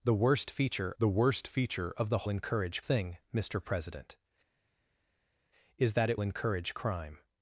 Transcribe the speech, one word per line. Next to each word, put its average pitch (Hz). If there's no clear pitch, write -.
The 117
worst 123
feature 101
the 110
worst 117
feature 95
of 110
the 113
encourage 101
thing, 92
Mister 107
President, 82
is 120
that 113
it 113
encourage 101
crime. 82